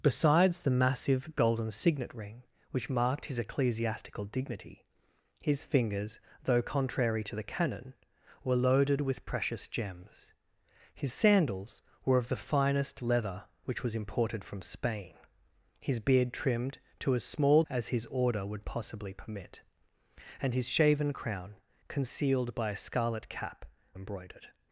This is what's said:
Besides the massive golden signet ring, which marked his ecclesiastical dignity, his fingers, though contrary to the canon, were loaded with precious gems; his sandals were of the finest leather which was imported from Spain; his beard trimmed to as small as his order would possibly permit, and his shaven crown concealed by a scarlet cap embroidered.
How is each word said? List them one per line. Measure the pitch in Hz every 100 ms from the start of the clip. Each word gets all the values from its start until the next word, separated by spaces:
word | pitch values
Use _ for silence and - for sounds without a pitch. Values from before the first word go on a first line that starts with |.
Besides | 139 - 156 156 185 170
the | 143
massive | 127 127 131 - 131 160
golden | - 117 113 113
signet | - 170 143 107
ring, | 117 104 117 - _ _
which | 135 -
marked | 123 123 143
his | - 120
ecclesiastical | 107 - 131 113 113 107 - -
dignity, | 104 131 139 110 82 - _ _ _ _ _ _
his | - 143
fingers, | - 135 117 101 107 - - -
though | - 123
contrary | 120 143 131 - 120 110
to | 107
the | 104
canon, | - - 160 101 131 - _ _ _ -
were | 131
loaded | 123 127 135 139 143
with | 135 131 -
precious | 120 - 110 -
gems; | - 104 90 95 - - _ _ _ _ _ -
his | - 135
sandals | - 214 202 139 95 101 - _ _
were | - 127
of | 120
the | 127
finest | - 143 139 139 139 -
leather | 120 120 107 92 - _
which | - 123
was | 120
imported | 110 107 - 113 110
from | - 101
Spain; | - - 127 107 92 - - _ _ _ _ _
his | - 120
beard | 120 131 123
trimmed | - 139 117 127 - _ _
to | -
as | 123
small | - - 143 151 160
as | 127 -
his | 120 120
order | 131 123 110
would | 98 104 -
possibly | 120 - 104 101
permit, | 95 - 104 90 - _ _ _ _ _ - - -
and | 135
his | 123 123
shaven | - 151 147 147
crown | 139 - 95 92 104 _ _ _
concealed | - 131 - 139 131 123
by | 117 110
a | 98
scarlet | - 131 117 113 -
cap | - - - - _ _
embroidered. | 95 95 98 92 - - _ _